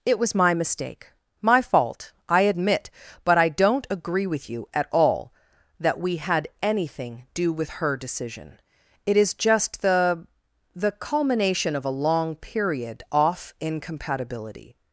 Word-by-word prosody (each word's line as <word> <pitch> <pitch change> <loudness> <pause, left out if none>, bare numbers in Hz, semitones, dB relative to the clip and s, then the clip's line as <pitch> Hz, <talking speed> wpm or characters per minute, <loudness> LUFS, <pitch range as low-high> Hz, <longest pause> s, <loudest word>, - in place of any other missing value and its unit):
It 250 - +3
was 235 -1 0
my 180 -3 +5
mistake, 170 -1 -4 0.3
my 235 +4 +7
fault, 250 - +1 0.2
I 175 +1 +5
admit, 200 0 +1 0.3
but 175 -1 +5
I 165 -1 +6
don't 200 - +2
agree 190 +1 -2
with 150 -8 -5
you 115 -2 -8
at - - 0
all, - - +3 0.5
that - - 0
we 180 -1 -2
had 160 -1 -1 0.2
anything 140 - -3
do 175 -1 +1
with 160 -1 -4
her 145 -5 -2
decision. 120 -3 -9 0.4
It 205 0 +2
is 210 -2 +5
just 220 -1 +2
the 180 -2 +2 0.5
the 205 +3 0
culmination 205 - 0
of 140 -1 -4
a 135 - -1
long 160 +3 0
period 155 - -4
off 155 +4 +1
incompatibility. 135 -8 -7
170 Hz, 145 wpm, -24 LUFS, 150-200 Hz, 0.5 s, my